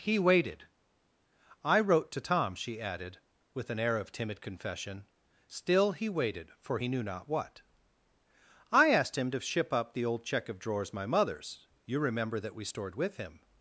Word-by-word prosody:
He 215 0 +3
waited. 180 -2 +4 1.0
"I 180 +8 +6
wrote 180 -7 +4
to - - -4
Tom," 170 - +1
she 115 +5 -6
added, 90 -3 -7 0.3
with - - -7
an 115 -2 -3
air 115 0 +2
of 105 - -6
timid 110 -4 -6
confession. 100 +2 -8 0.4
Still 190 +3 +3
he 220 +4 -4
waited 115 - -3
for - - -3
he 125 - -3
knew 130 -1 -1
not 90 -3 -8
what. - - -4 1.1
"I - - +9
asked - - +4
him 130 -1 0
to 135 -1 -3
ship 165 -2 -1
up 115 0 0
the 120 -2 -1
old 115 -1 -1
check 115 - -2
of 100 - -10
drawers 100 0 -4
my 100 -2 -5
mother's, - - 0 0.2
you 130 +5 -1
remember 115 -5 -1
that 110 +1 -8
we 110 - -10
stored 100 -2 -6
with 185 - -2
him." - - -11
115 Hz, 185 wpm, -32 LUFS, 100-160 Hz, 1.1 s, I